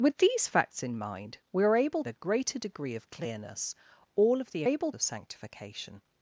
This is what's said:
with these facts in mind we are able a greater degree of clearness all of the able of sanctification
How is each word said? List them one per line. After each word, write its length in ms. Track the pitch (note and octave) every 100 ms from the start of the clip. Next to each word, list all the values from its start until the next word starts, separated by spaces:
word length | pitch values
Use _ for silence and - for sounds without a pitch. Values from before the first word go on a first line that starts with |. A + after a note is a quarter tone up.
with 160 | C4+ -
these 300 | G4 B4 -
facts 340 | F3+ - -
in 160 | B2 A#2
mind 400 | G#2 F#2+ G#2 - _
we 100 | F#3
are 120 | G#3
able 280 | A3+ D4 E4 B3+
a 80 | -
greater 360 | E3+ A3+ C4 C4
degree 380 | G#3 - C#3+
of 160 | A2+ _
clearness 640 | - A#2 A2 G2+ - - - - _ _
all 240 | - G#3+ C4
of 120 | B3+
the 120 | E3+
able 280 | D#3 D4 D#4+
of 80 | -
sanctification 1000 | - G#2+ - - G#2+ - G#2 - - G2+ _ _